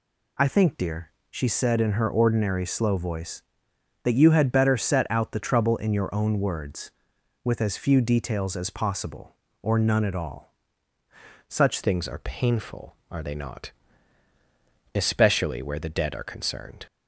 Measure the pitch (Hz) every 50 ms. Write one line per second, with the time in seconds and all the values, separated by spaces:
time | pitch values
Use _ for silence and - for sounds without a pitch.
0 | _ _ _ _ _ _ _ - 143 139 - 202 190 160 - - 90 82 80 80
1 | 82 _ _ _ _ _ - - 123 120 - - - 120 117 113 113 107 101 113
2 | 117 104 - 107 113 113 113 110 107 101 95 92 92 - - - 117 107 98 90
3 | 87 87 82 80 82 - - - _ _ _ _ _ _ _ _ _ _ _ _
4 | _ 123 113 127 151 165 156 160 143 127 - 135 135 135 131 120 - - 147 135
5 | - - 110 113 110 - - 107 - - 135 120 110 117 117 - - 110 104 101
6 | 98 - - 104 107 110 107 101 98 98 85 78 73 73 73 - - - _ _
7 | _ _ _ _ _ _ _ _ _ 120 120 - 113 104 - - - 139 139 131
8 | 120 110 120 117 - - 110 101 98 95 90 90 90 - _ - 110 101 95 -
9 | - 85 76 62 52 - _ _ _ _ _ _ - 104 113 113 110 110 110 107
10 | 107 101 87 90 82 73 - - - _ _ _ _ _ _ _ _ _ _ _
11 | _ _ _ - - - - - _ _ - - 147 131 - - - 107 92 90
12 | 82 - 64 - _ - - - 123 120 120 110 - - - - - - _ _
13 | _ _ - 82 - 76 73 73 73 65 - - - - _ _ _ _ _ _
14 | _ _ _ _ _ _ _ _ _ _ _ _ _ _ _ _ _ _ _ 101
15 | - - - - 113 107 - - 92 78 65 60 67 71 73 76 82 78 78 -
16 | 78 73 - 53 - - - - - - - 52 53 55 - - - - _ _
17 | _